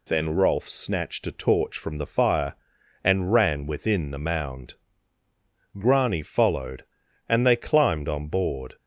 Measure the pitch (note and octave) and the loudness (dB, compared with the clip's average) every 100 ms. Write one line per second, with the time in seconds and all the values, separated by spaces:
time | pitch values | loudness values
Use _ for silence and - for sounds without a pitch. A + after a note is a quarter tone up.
0 | - D#2+ D#2+ E2 F#2 D2+ - - - F#2+ | -2 -2 0 2 4 2 -4 -10 -4 -4
1 | E2 - - - - F#2+ D#2 - D#2+ D2+ | -4 -6 -8 -4 0 0 0 -6 -8 -6
2 | D2 - A#2+ E2 C#2+ - _ _ _ _ | -4 0 2 2 -2 -8 _ _ _ _
3 | - F#2+ F#2 A2+ F#2 D2 C#2+ D2+ A2 G2 | 0 0 2 4 4 0 -4 -4 0 0
4 | D2 C#2 D#2 E2 C#2+ C2 B1+ - _ _ | -2 -4 -2 -2 -4 -8 -14 -20 _ _
5 | _ _ _ _ _ _ _ G2+ G#2+ C3+ | _ _ _ _ _ _ _ -2 2 2
6 | B2+ E2+ D2 - A2 D2+ B1+ C2+ _ _ | 2 -2 -2 2 2 2 -6 -10 _ _
7 | _ _ - A#2 B2+ A#2+ - D3+ B2+ D#2 | _ _ -2 2 4 2 2 2 4 0
8 | D2 D2 D2+ F#2+ F2 C2+ C2 - | -2 -4 -2 -2 0 -4 -8 -14